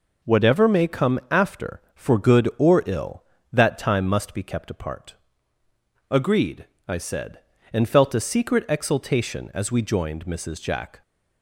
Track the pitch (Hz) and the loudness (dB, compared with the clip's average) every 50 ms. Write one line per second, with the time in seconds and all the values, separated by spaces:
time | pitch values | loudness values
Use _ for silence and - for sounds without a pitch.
0 | _ _ _ _ _ 120 113 107 107 110 135 180 220 226 208 175 170 165 - - | _ _ _ _ _ 2 4 6 6 4 6 6 4 4 4 2 2 0 0 -2
1 | 143 127 127 - - _ 156 180 196 - - - - - - - _ _ _ _ | 0 0 0 -2 -2 _ 0 0 0 0 -4 -10 -10 -10 -10 -14 _ _ _ _
2 | - - 123 104 - 123 123 120 113 113 - - 139 165 180 160 - - 95 78 | 0 2 2 4 6 6 6 6 4 2 -2 2 4 4 4 4 2 -2 -6 -6
3 | 55 50 - - _ _ _ _ _ _ - 117 117 110 - - - - 104 98 | -6 -8 -12 -16 _ _ _ _ _ _ 2 2 2 2 2 -2 -2 0 0 0
4 | 95 95 101 104 - - - 104 92 - - 82 - - - _ - 73 64 - | 0 0 -2 -2 -4 -6 -10 -12 -10 -8 -10 -10 -10 -12 -16 _ -12 -12 -12 -12
5 | _ - _ _ _ _ _ _ _ _ _ _ _ _ _ _ _ _ _ _ | _ -20 _ _ _ _ _ _ _ _ _ _ _ _ _ _ _ _ _ _
6 | _ _ - 135 131 190 214 202 123 80 65 - - _ _ _ _ - 92 87 | _ _ -2 0 0 2 0 0 0 -2 -6 -14 -20 _ _ _ _ -8 -8 -6
7 | - - 98 76 55 52 - - _ _ _ _ _ _ - 113 117 110 - 143 | -6 -8 -8 -8 -8 -10 -16 -20 _ _ _ _ _ _ -2 -2 -2 4 4 4
8 | 135 - - 113 - - - 233 240 - 254 233 - - 151 - - - 156 131 | 4 4 0 -6 -4 -2 -4 -4 -2 0 -2 -2 0 -2 -6 -6 -2 -4 -4 -4
9 | - - 143 123 113 - - 64 62 - - 85 104 - 120 120 110 - 110 92 | -2 -2 -2 -2 -2 -4 -10 -10 -12 -8 -8 -6 -6 -2 -2 -4 -2 0 -2 -2
10 | 82 78 78 82 85 87 85 80 - 85 78 - - - 82 60 58 - - - | -2 -4 -8 -8 -8 -8 -8 -8 -8 -10 -10 -8 -6 -6 -6 -6 -8 -14 -18 -20
11 | _ _ _ _ _ _ _ _ | _ _ _ _ _ _ _ _